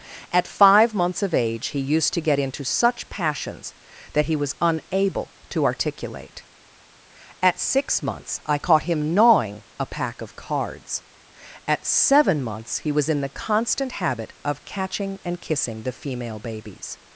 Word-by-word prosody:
At 180 0 +3
five 210 +3 +7
months 180 -1 0
of 195 -4 -1
age 115 -3 0
he 145 - -3
used 150 +3 +2
to 170 - 0
get 150 -3 +2
into 135 0 -3
such 240 - +1
passions 155 -7 -4 0.4
that 150 0 +3
he 160 - 0
was 145 -2 -2
unable 175 +4 0
to - - 0
articulate. - - -4 1.0
At - - +4
six 270 +1 +1
months, - - -4
I 150 -1 +1
caught 155 +1 +4
him 160 -2 -1
gnawing 230 +5 +4
a - - -1
pack - - -5
of - - -10
cards. - - -4 0.6
At - - 0
seven 275 - +5
months 110 -1 -4
he 150 - -2
was 150 0 +1
in 150 -2 +1
the 140 - -3
constant 230 - -1
habit 130 - -3
of 145 0 -3
catching 195 0 -4
and 175 0 -5
kissing 115 -8 -2
the 130 - -2
female 125 -4 -7
babies. 110 0 -9
155 Hz, 155 wpm, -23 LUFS, 135-195 Hz, 1.0 s, five